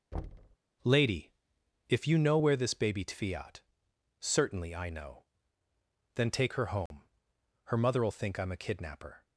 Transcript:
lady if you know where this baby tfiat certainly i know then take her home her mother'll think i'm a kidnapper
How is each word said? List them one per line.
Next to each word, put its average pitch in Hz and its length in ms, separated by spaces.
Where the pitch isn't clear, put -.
lady 123 480
if 120 180
you 160 100
know 151 200
where 151 200
this 123 200
baby 101 280
tfiat - 580
certainly 87 560
i 87 140
know 73 360
then 120 160
take 127 240
her 117 140
home 87 340
her 120 140
mother'll 117 340
think 98 260
i'm 92 140
a 87 60
kidnapper 78 680